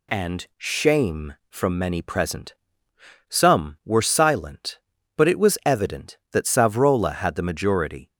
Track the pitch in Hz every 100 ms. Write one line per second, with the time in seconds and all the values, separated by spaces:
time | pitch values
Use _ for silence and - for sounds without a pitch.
0 | _ 107 87 90 - _ - - 156 151
1 | 107 78 76 - _ - 95 90 90 87
2 | - 95 85 - - _ _ _ _ _
3 | - _ _ - 175 135 76 73 - 110
4 | - - 156 127 76 71 - - _ _
5 | _ - 156 - 208 - 147 123 98 71
6 | - - _ 107 - - 113 110 139 131
7 | 87 73 92 82 87 80 98 95 76 73
8 | 65